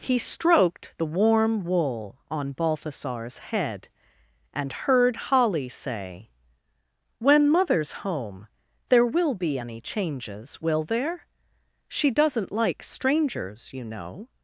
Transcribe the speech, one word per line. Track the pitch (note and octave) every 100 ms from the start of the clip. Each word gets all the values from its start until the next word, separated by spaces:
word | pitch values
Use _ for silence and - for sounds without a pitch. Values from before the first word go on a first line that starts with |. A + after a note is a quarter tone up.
He | - B3
stroked | - - E4+ E4 F3+ - - -
the |
warm | D#3+ E3 A3 A3 A3 A3
wool | E3+ F3+ D3 A#2 G#2 - _
on | D3+ C#3
Balthasar's | C#3 E3 D#3 D#3 - C#3 A#2+ A#2 -
head, | - A3 C#3 G2 - _ _ _ _ _ _
and | - C#3
heard | - - B3+ B3
Holly | A3+ - C4 A#3 E3+ B2+
say: | - C#3+ A2 F#2+ F2+ A2 _ _ _ _ _ _ _ _ _
"When | A#3+ D4 D4
mother's | E4 F#4+ F#3+ D3 -
home, | G3+ D#3+ A2 F#2+ G#2+ _ _ _ _
there | A#3+
will | A#3+ D4 E4+
be | G3+ E3+ C3+
any | A#2+ A2+
changes, | - G#3+ F3+ C#3 A2+ G2+ B2 -
will | E3 D#3
there? | D#3 A#3 C#4+ F4 _ _ _ _ _ _ _
She | - C#4+
doesn't | A3+ D4+ A#3+ F#3+
like | A3 A3 -
strangers, | - - C4 D4+ D4+ B2 F#2 G#2+ -
you | C3
know." | A2+ G#2+ F2 B2 B3 _